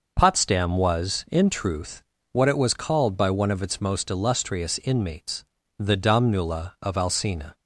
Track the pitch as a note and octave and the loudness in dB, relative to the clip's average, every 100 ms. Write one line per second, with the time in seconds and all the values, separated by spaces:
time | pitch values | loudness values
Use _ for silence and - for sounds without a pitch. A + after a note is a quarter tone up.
0 | _ - F#3 F#3 - F#2 F2 F2+ F#2 E2 | _ 4 4 4 0 0 2 2 2 0
1 | F#2 - - E3 G3 - F#2+ D2+ - - | -2 -6 -2 2 2 0 -4 -4 -8 -16
2 | _ _ _ A#2+ C3+ C#3+ B2+ - - D#3+ | _ _ _ 2 2 2 0 -2 0 2
3 | A#2+ F#2+ G2 F#2+ G2+ G2 F#2+ - G2 G2 | 2 2 0 2 0 0 -4 -4 -2 -2
4 | - F#2 G#2+ B2+ - F#2 E2 - - B2+ | -4 -2 0 0 -2 -4 -4 -4 -2 0
5 | F#2 C#2+ - - _ _ _ - G2+ G2 | -2 -6 -10 -10 _ _ _ -6 0 2
6 | G#2+ A2+ A#2+ G2 E2 E2 F2+ _ G2+ F#2 | 4 4 4 2 0 -4 -8 _ -4 -2
7 | F2+ - G#2+ E2+ D#2 - | -2 -2 -4 -4 -8 -16